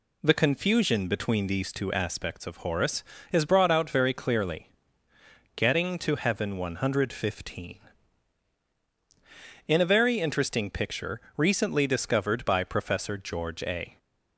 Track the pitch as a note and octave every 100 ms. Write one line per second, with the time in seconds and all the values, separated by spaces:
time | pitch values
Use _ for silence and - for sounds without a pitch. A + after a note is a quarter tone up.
0 | _ _ D3+ D#3 D3+ C3+ F#3+ A#3 F#3+ A2
1 | F#2 G2 - A2 F#2+ G2 F2+ - F#2+ F#2+
2 | F2 - F2 - - - F2 E2+ C#3 -
3 | - - - E3+ D3+ F#3+ F#3 D#3+ D#3+ C3+
4 | B2+ B2+ - A#2 F#2 D#2+ - _ _ _
5 | _ _ - - _ - A2+ D#3 F3+ F3+
6 | - D3 B2 G#2+ G#2 G2 F2 E2+ C3+ C#3
7 | C3 - G#2+ - - - E2 - - _
8 | _ _ _ _ _ _ _ _ _ _
9 | _ _ _ - - - - D#3+ F3 G#3
10 | A#3+ A#3 D#3+ D3 C3 A#2+ G2+ - G#2 -
11 | E2+ G#2 - - E3 G3+ D#3 D3 C#3 B2+
12 | - A2+ G#2 A#2 A2+ F#2 F#2 G#2 - G2
13 | - G2+ - F2 E2 D#2+ F2+ F2 - _
14 | _ _ _